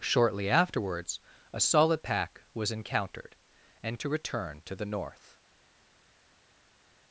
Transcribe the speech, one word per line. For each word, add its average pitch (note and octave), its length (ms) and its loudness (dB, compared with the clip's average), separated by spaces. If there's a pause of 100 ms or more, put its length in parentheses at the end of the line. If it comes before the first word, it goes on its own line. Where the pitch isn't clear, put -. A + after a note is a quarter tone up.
Shortly G2+ 460 2
afterwards G#2 680 0 (340)
a A#2 60 -6
solid D#3+ 460 4
pack G2+ 400 -2 (120)
was A2 160 -2
encountered, A2 640 -4 (480)
and A2+ 160 -4
To - 100 -4
return G2+ 580 -4
to G2 100 -6
the G2+ 100 -4
north. G2 500 -6 (1700)